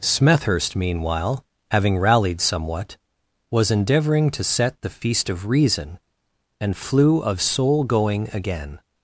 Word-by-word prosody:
Smethurst, 135 - +3
meanwhile, 90 - -3 0.2
having 100 -3 +1
rallied 95 -4 +3
somewhat, 80 -2 -2 0.5
was 115 -2 +2
endeavouring 150 +8 +2
to - - -6
set 125 +1 0
the - - -6
feast 115 -3 -2
of 95 0 -6
reason 105 - 0 0.6
and 100 -3 -3
flew 150 +4 +3
of 100 -5 -3
soul 140 +3 +2
going 105 -3 -1
again. 85 -8 -7
105 Hz, 125 wpm, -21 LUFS, 90-135 Hz, 0.6 s, Smethurst